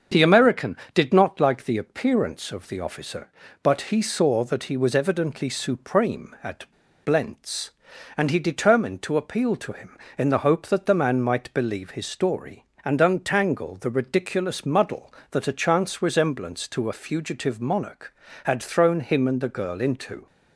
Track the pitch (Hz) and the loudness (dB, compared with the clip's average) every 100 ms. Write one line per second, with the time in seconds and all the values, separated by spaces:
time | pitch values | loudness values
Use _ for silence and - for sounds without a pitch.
0 | _ 165 160 208 254 - - - - - | _ 4 8 8 8 4 -6 -8 -2 0
1 | 139 190 190 - 143 131 - 110 - - | 6 6 6 4 2 2 -2 -4 -4 -4
2 | 262 247 95 78 - 98 - 92 85 - | 0 0 0 -6 -10 -12 -10 -8 -8 -10
3 | - 87 - _ - _ 143 139 - 220 | -14 -14 -16 _ -20 _ 0 0 0 -2
4 | 214 - 160 113 120 131 - 131 127 135 | -2 0 2 2 0 -4 -4 0 2 2
5 | 160 170 160 - 135 - - 127 - 190 | 0 -2 -4 -4 -8 -6 -6 -6 0 0
6 | 220 92 - - 110 - - _ _ _ | 0 -4 -12 -12 -12 -12 -18 _ _ _
7 | - 156 - - - - - _ _ - | 0 0 -2 -12 -12 -10 -10 _ _ -20
8 | - - 151 170 165 147 202 233 131 92 | -12 -4 0 0 -2 2 4 4 2 -8
9 | - 151 - 214 247 196 - - - - | -2 -4 -2 -4 -2 -4 -6 -12 -16 -20
10 | - - 139 135 143 165 - 196 202 190 | -16 -2 0 2 4 2 0 -2 2 2
11 | 131 127 123 123 - - 120 101 92 - | 2 2 0 -2 -2 -4 -2 -4 -8 -10
12 | - - 185 143 - - _ _ 135 139 | -10 -2 -2 -2 -8 -20 _ _ -2 2
13 | 170 185 - 196 196 135 80 95 127 127 | 4 2 0 0 0 -2 -6 -6 -4 -4
14 | 127 180 180 190 185 - 139 170 208 - | -2 -4 -2 -4 -4 -6 -2 0 0 -6
15 | - - _ 135 143 131 - 165 185 - | -14 -20 _ -4 -2 -2 0 2 0 -2
16 | 175 160 156 131 87 87 - - 113 - | 0 2 0 -2 -10 -10 -8 -4 -4 -6
17 | - 156 156 139 139 113 120 196 - - | -6 -6 -6 -6 -4 -4 -4 -2 -4 -12
18 | - _ - - - 131 - - 170 170 | -20 _ -20 -6 -4 -4 -2 2 4 2
19 | 127 151 131 131 127 - 92 90 131 127 | 0 0 2 0 -4 -4 -6 -2 -2 -2
20 | - 57 - _ _ | -8 -14 -16 _ _